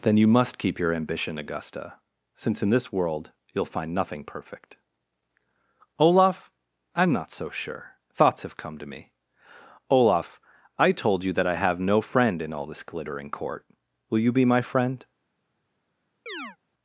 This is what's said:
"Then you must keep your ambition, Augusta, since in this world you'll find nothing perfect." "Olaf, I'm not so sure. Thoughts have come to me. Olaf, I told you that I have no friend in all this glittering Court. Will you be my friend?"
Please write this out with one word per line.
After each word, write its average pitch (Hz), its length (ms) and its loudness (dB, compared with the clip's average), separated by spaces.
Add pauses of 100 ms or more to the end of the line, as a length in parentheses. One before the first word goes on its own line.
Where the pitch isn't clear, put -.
"Then 107 160 4
you 110 100 6
must 120 300 4
keep 92 220 -2
your 85 140 0
ambition, 80 440 -6
Augusta, - 560 -12 (400)
since - 300 -4
in 101 80 0
this 123 200 0
world 80 400 -4 (220)
you'll 95 120 -2
find 80 280 -6
nothing 87 300 -4
perfect." - 540 -16 (1200)
"Olaf, 180 520 4 (440)
I'm 175 180 2
not 85 160 -2
so - 220 -8
sure. - 460 -12 (120)
Thoughts - 320 4
have - 160 -12
come 76 220 -12
to 73 80 -12
me. 69 240 -16 (800)
Olaf, 107 500 2 (380)
I 165 120 4
told 101 320 0
you 95 100 0
that 90 120 0
I 90 100 0
have 90 240 0
no 101 220 2
friend 110 420 0
in 78 120 -6
all 73 120 -6
this 76 180 -14
glittering 73 460 -10
Court. - 380 -8 (420)
Will 110 100 0
you 117 120 2
be 127 140 2
my 123 160 4
friend?" 127 440 -2 (1800)